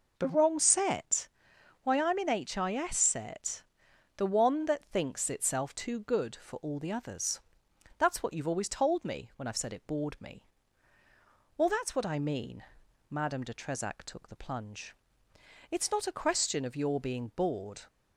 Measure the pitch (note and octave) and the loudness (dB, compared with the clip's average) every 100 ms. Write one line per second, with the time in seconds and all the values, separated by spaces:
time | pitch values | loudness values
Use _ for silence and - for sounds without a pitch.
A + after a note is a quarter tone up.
0 | _ _ C4+ C#4+ D#4+ D#4+ - - F#4+ - | _ _ 2 6 6 6 4 4 4 0
1 | - - - _ _ - - _ C4 C4+ | 0 -2 -2 _ _ -20 -20 _ 2 2
2 | D#4+ F#4+ F4+ A3 C3 G3 F#3 A3+ F4+ - | 2 2 0 0 -2 -2 -2 -2 -2 2
3 | - A#2+ G#2+ - - - _ _ _ _ | 2 2 -6 -8 -8 -8 _ _ _ _
4 | _ - G3 G#3 A#3+ D4 D#4 D4 - G3 | _ -4 2 6 4 4 0 -2 0 0
5 | C#3+ - - C3+ - C3 C#3 - - A#3 | 0 -2 -4 -2 0 0 -4 -6 -6 -6
6 | G#3 A3+ A#2+ - - - D#3 D3 D#3+ A3 | 0 0 0 -8 -12 -8 -6 -4 -4 -6
7 | - F#2 - - _ _ _ _ - - | -6 -6 -4 -4 _ _ _ _ -20 2
8 | B3+ - - D#3+ D3 E3+ G3+ - C#4 E4+ | 2 4 -4 0 0 0 -2 2 4 4
9 | D#3+ D#2+ A#2 - B2+ - A#2+ - - D3+ | 0 -6 -8 -8 -4 -4 -4 -8 -4 -2
10 | D3 - - - _ _ _ _ _ _ | -2 -4 -14 -16 _ _ _ _ _ _
11 | _ _ _ _ _ - E4+ G#4+ B4 C4+ | _ _ _ _ _ 2 4 4 0 -2
12 | G3+ D3+ D3 C#3 B2+ A#2+ - - _ _ | 0 0 0 0 -4 -12 -16 -20 _ _
13 | _ D3 D3+ C3+ B2 A2+ - C3 G#2+ - | _ -4 -2 -2 -6 -8 -6 -4 -4 -8
14 | - - - - - B2+ G#2 G#2 - - | -14 -16 -16 -14 -8 -6 -8 -12 -16 -18
15 | _ _ _ _ - - - E4+ - G#4 | _ _ _ _ -20 -20 -8 -4 0 0
16 | G4 - D4+ - - D3 B2+ C#3+ C#3+ C#3+ | -2 0 0 2 0 0 -2 -2 0 0
17 | C3 B2 A#2+ - F3+ A2 G2+ G2+ - _ | -2 -4 -6 0 0 0 -8 -14 -18 _
18 | _ | _